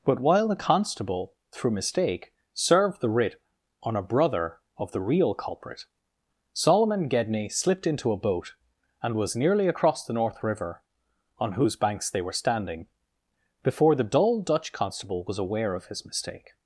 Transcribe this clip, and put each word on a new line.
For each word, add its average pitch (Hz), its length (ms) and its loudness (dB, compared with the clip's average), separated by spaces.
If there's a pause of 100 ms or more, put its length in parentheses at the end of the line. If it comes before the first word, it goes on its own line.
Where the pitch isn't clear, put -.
But 127 140 2
while 180 280 4
the 208 80 0
constable, 98 800 0 (180)
through - 180 0
mistake, 110 600 -2 (220)
served 185 480 2
the 120 80 0
writ 110 300 0 (440)
on 113 120 -2
a 101 60 0
brother 110 560 0 (200)
of 101 140 -6
the 95 100 -2
real 127 340 2
culprit, - 500 -12 (680)
Solomon 202 540 2
Gedney 107 440 -2
slipped - 340 0
into 143 260 0
a 104 60 0
boat, 95 360 -2 (500)
and 117 120 -2
was 104 200 0
nearly 185 320 2
across - 380 0
the 123 80 -6
North 113 300 -2
River, 98 400 -4 (560)
on 113 140 -2
whose 110 220 2
banks 104 340 -2
they 98 120 -2
were 90 120 -6
standing, 95 540 -2 (760)
before 151 320 4
the 127 80 0
dull 196 380 2
Dutch 156 300 -2
constable 95 540 -6
was 98 140 -6
aware 104 360 -2
of 90 120 -10
his - 180 -12
mistake. - 460 -10 (140)